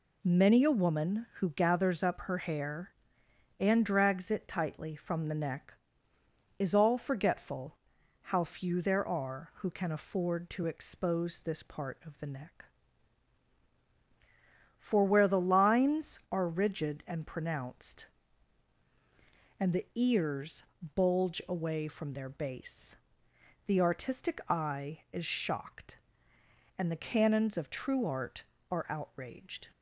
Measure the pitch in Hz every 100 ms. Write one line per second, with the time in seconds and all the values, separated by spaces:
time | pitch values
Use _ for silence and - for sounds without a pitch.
0 | _ _ 180 175 196 233 294 247 175 151
1 | 160 214 233 - 185 147 170 175 185 170
2 | 180 175 - 180 - 151 143 151 185 _
3 | _ _ _ _ _ _ 196 226 214 196
4 | 196 185 185 214 - - 160 - 160 151
5 | - 165 156 151 147 135 - - _ _
6 | _ _ _ _ _ _ 190 202 214 247
7 | - 233 196 - - 135 135 _ _ _
8 | _ _ - 185 170 - 180 175 180 190
9 | - 170 135 131 160 - 180 - 180 156
10 | - 190 175 170 175 - 165 - - -
11 | 175 170 170 - - 156 - - 135 -
12 | 160 143 147 135 160 _ - _ _ _
13 | _ _ _ _ _ _ _ _ _ _
14 | _ _ _ _ _ _ _ _ - 214
15 | 196 208 202 185 180 185 202 233 269 302
16 | - - _ 196 175 165 202 185 151 147
17 | - 165 156 170 160 151 123 - - -
18 | - _ _ _ _ _ _ _ _ _
19 | _ _ _ _ _ _ 190 175 - -
20 | 247 226 156 139 151 - - _ 160 -
21 | 180 180 185 165 - 180 160 156 151 -
22 | 147 135 131 139 143 123 - - - -
23 | _ _ _ _ - _ - 190 175 170
24 | - 254 - - - 170 156 143 143 156
25 | _ 180 160 - - 127 - - - -
26 | _ _ _ _ _ _ _ - 175 165
27 | - 226 220 214 220 175 147 - - 269
28 | 196 131 123 - - _ _ 175 - 151
29 | - - 127 - 190 - - _